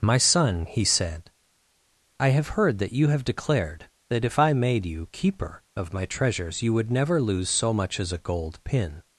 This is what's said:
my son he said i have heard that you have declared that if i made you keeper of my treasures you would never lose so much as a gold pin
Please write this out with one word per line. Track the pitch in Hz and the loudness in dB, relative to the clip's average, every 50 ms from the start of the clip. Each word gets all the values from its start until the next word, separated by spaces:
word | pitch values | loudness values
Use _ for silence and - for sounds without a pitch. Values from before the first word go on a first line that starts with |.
| 104 | 4
my | 107 120 | 4 4
son | 131 - - - 175 160 117 90 85 82 | 4 4 4 4 4 4 2 0 -2 -4
he | - - 113 101 | -4 -2 -2 0
said | - - - 95 85 80 80 - - _ _ _ _ _ _ _ _ _ _ _ _ _ _ _ _ _ | 2 2 0 0 -4 -6 -10 -14 -18 _ _ _ _ _ _ _ _ _ _ _ _ _ _ _ _ _
i | - 139 135 | -2 2 2
have | 135 143 151 - | 2 2 0 -2
heard | - 214 214 170 113 | 0 2 2 2 2
that | 98 98 95 117 | 0 -2 -2 2
you | 131 151 147 | 2 2 4
have | 147 143 123 | 2 0 0
declared | - 113 - - - 151 123 87 78 80 - - - _ _ _ _ | -2 -4 -4 0 0 0 0 0 -2 -8 -14 -18 -20 _ _ _ _
that | 120 117 123 | -2 0 0
if | 120 - - | 0 2 4
i | 151 156 147 | 4 4 4
made | 127 120 123 123 113 92 | 2 2 2 2 0 -2
you | 85 80 80 85 - | -4 -6 -6 -8 -10
keeper | - - - 196 196 - 85 80 - - _ _ _ | -8 -2 -2 -2 0 -2 -10 -10 -10 -16 _ _ _
of | - 95 87 95 | -8 -8 -6 -4
my | 95 92 | -6 -6
treasures | - - - 135 127 107 - 87 82 85 - | -6 -2 0 0 0 0 -2 -6 -6 -6 -2
you | 117 117 113 | -2 0 2
would | 113 110 113 | 0 0 0
never | 120 127 143 147 175 156 | 0 0 2 2 2 2
lose | 127 107 98 92 92 - | 2 2 0 0 0 0
so | - - - 113 110 | -2 0 0 2 2
much | 107 95 90 - - | 0 0 -2 -2 -4
as | 98 87 | -4 -4
a | 90 | -4
gold | 82 _ - 87 85 80 80 - - _ | -6 _ -4 -4 -2 -4 -6 -10 -10 _
pin | - - 131 98 80 76 80 - _ _ | -2 0 0 0 -2 -6 -12 -18 _ _